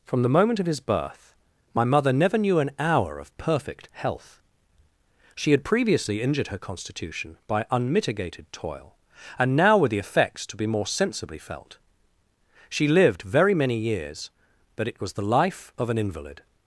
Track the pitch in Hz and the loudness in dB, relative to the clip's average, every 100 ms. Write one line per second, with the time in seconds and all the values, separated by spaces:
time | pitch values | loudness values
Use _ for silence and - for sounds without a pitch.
0 | - 127 123 147 220 220 175 139 - 95 | -2 0 4 4 4 0 -2 -4 -2 -2
1 | 69 - - _ _ _ _ 117 120 147 | -2 -12 -20 _ _ _ _ -2 2 2
2 | 143 131 185 226 202 175 139 - 156 151 | 2 2 2 2 2 2 0 -2 0 2
3 | 85 73 - - - 156 - - - - | 0 -6 -14 -8 -2 -2 -4 -12 -16 -6
4 | 135 82 - - _ _ _ _ _ _ | -6 -6 -12 -20 _ _ _ _ _ _
5 | _ _ _ - 156 139 - 226 233 151 | _ _ _ -6 2 2 4 0 2 2
6 | - 104 127 143 113 101 - 92 - - | 0 -2 0 -2 -4 -8 -10 -12 -12 -10
7 | 85 - 82 82 - 107 113 123 123 185 | -10 -10 -12 -16 -4 -4 0 -2 0 -2
8 | 214 107 87 - - - 82 69 67 _ | -2 -6 -8 -10 -18 -12 -10 -10 -16 _
9 | _ - - - 127 135 196 214 135 104 | _ -20 -20 -2 2 4 6 6 4 0
10 | - 165 120 - - 107 110 107 101 - | 0 0 0 -2 -14 -6 -2 -2 -2 -2
11 | 196 - - 78 - 73 - - _ _ | -4 -4 -12 -14 -12 -12 -12 -20 _ _
12 | _ _ _ _ _ _ - - 151 165 | _ _ _ _ _ _ -12 -2 4 6
13 | 165 95 95 127 196 185 135 113 113 101 | 6 4 0 2 4 4 2 0 -2 -2
14 | 73 76 - _ _ _ _ - 110 - | -4 -10 -16 _ _ _ _ -6 -6 -6
15 | 98 - 101 123 180 - - - 120 110 | -8 -4 2 2 2 -2 -18 -6 -2 -2
16 | 104 80 71 73 _ _ | -2 -6 -12 -16 _ _